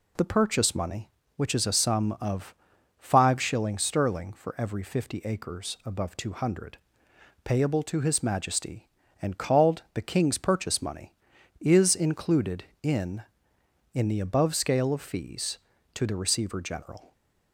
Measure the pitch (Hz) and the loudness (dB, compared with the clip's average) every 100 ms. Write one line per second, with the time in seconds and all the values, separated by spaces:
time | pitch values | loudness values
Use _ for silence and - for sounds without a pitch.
0 | _ - 170 214 214 - 113 - 85 104 | _ -2 2 2 2 2 0 0 -4 -6
1 | - _ _ - 143 127 107 - - 110 | -12 _ _ -6 -2 0 0 0 2 2
2 | 107 98 107 98 - _ _ _ _ _ | 0 -2 -4 -6 -8 _ _ _ _ _
3 | - 135 127 127 - 120 107 101 - 151 | 6 8 8 4 0 0 -2 -2 0 2
4 | 135 87 92 101 - - 110 104 92 131 | 0 0 -8 -10 -12 -6 -4 -4 -4 -6
5 | - 107 107 107 - 90 - - 110 95 | -4 -8 -6 -6 -6 -10 -10 -10 -8 -4
6 | 92 - 110 92 123 90 73 - _ _ | -6 -6 -8 -4 -4 -4 -10 -18 _ _
7 | _ _ - _ - 127 143 156 151 160 | _ _ -20 _ -2 0 2 0 -2 -2
8 | 143 147 120 95 - - - 107 _ _ | 0 0 0 -2 -2 -6 -6 -14 _ _
9 | _ _ 104 95 - 135 160 165 _ - | _ _ -6 -6 4 6 6 2 _ -10
10 | - 180 156 - - 185 - - 80 78 | -2 2 2 2 0 0 0 -4 -4 -10
11 | - _ _ _ _ _ 151 180 185 - | -18 _ _ _ _ _ 6 6 6 2
12 | 160 151 - 160 98 90 - _ 147 131 | 0 -2 0 2 0 -6 -10 _ -2 0
13 | 90 104 - _ _ _ _ _ _ 131 | -2 -8 -12 _ _ _ _ _ _ -2
14 | 107 107 95 131 156 156 - 131 131 143 | 0 0 0 2 2 0 0 0 0 -2
15 | - 92 62 - - - _ _ _ - | -4 -8 -8 -8 -8 -10 _ _ _ -4
16 | 117 95 95 - 104 95 87 82 - 104 | -2 0 0 -2 -2 -6 -6 -10 -10 -18
17 | - _ _ _ _ | -20 _ _ _ _